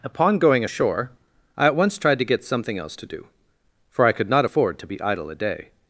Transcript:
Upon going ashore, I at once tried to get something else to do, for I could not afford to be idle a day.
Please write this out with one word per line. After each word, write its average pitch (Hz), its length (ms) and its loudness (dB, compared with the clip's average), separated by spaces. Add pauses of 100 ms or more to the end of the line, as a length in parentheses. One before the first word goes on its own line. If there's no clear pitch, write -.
Upon 175 360 0
going 135 260 4
ashore, 107 480 -2 (460)
I 143 100 2
at 147 80 2
once 196 240 0
tried 139 200 2
to 127 60 -2
get 113 200 -2
something 117 340 -4
else 78 180 -10
to - 100 -16
do, - 200 -14 (640)
for 127 140 4
I 113 80 4
could 101 160 -2
not 131 160 4
afford 113 360 0
to - 80 -16
be 98 140 -10
idle 87 300 -4
a 80 40 -10
day. 98 360 -6 (200)